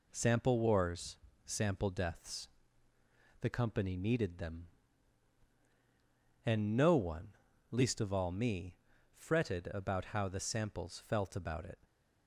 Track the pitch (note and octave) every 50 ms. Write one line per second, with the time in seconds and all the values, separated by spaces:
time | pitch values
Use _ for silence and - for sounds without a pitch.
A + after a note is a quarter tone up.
0 | _ _ - - - A#2+ A#2 A2+ - C3 B2 A#2 A2+ A2+ G#2+ F#2+ F2+ F2 F2 -
1 | - - - _ - - _ _ _ - - - A2 G2+ F#2+ - G#2+ G2+ F2+ -
2 | F#2 E2+ D#2+ - - - - - - - _ _ _ _ _ _ _ _ _ _
3 | _ _ _ _ _ - _ - - A#2+ - - A#2+ A2+ - A#2 G2 F#2+ F#2 F#2
4 | F#2 G#2+ B2 A#2 G#2+ F2+ F2 F2 F2 D#2+ E2 E2+ E2+ - - _ _ _ _ _
5 | _ _ _ _ _ _ _ _ - _ _ _ _ _ _ _ _ _ _ _
6 | _ _ _ _ _ _ _ _ _ A#2+ A2+ G#2+ G#2 G#2 G#2+ B2 C#3+ F3 F3 C3+
7 | F#2+ E2+ D#2 D#2+ G2+ G#2 - - _ _ _ _ _ _ - A#2 B2 A2+ - -
8 | A#2 F#2+ G2+ F#2+ F#2 F2 F2+ G2 A#2+ B2 G#2 F2+ F#2+ F2+ - _ _ _ - _
9 | _ _ _ - - - D#3 E3 D#3+ - F#2+ F2 F2+ F2+ - G2+ F#2+ G#2 G2 F#2
10 | - - - G#2+ G2+ F#2+ F#2 F#2+ - - - A2+ G#2+ G#2 _ F#2 E2+ E2+ - -
11 | - - A#2 G#2+ G2 - - G2 E2+ E2+ D#2+ D#2+ E2+ F#2 - _ - _ _ _
12 | _ _ _ _ _